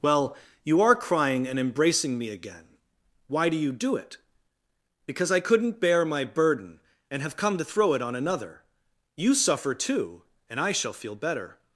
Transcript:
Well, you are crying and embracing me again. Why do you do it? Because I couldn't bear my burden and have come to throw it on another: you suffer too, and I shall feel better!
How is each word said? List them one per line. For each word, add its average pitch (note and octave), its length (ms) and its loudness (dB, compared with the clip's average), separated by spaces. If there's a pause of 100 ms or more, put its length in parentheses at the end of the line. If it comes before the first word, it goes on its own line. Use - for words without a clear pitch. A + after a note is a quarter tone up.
Well, C#3+ 340 2 (280)
you D#3+ 180 4
are A#3 140 6
crying C#3 520 0
and C3 120 -4
embracing C3 580 2
me A#2 120 -6
again. F2 360 -14 (640)
Why D#3+ 220 0
do D#3+ 80 0
you D3 140 0
do A#3+ 240 -2
it? - 220 -10 (880)
Because F3+ 260 -2
I F#3 80 4
couldn't A3+ 420 2
bear E3+ 240 4
my D3 180 -2
burden A2+ 560 0 (300)
and C#3 120 -6
have D3 160 -8
come G#3 200 0
to D#3+ 80 -4
throw G3+ 280 2
it B2+ 80 0
on A#2+ 140 -4
another: B2+ 480 -6 (520)
you A#3 200 2
suffer C#3+ 400 0
too, F2 480 -4 (260)
and A#2 100 -6
I F#3 120 -2
shall A2+ 220 -4
feel G#2 220 -10
better! A#2 440 -8 (160)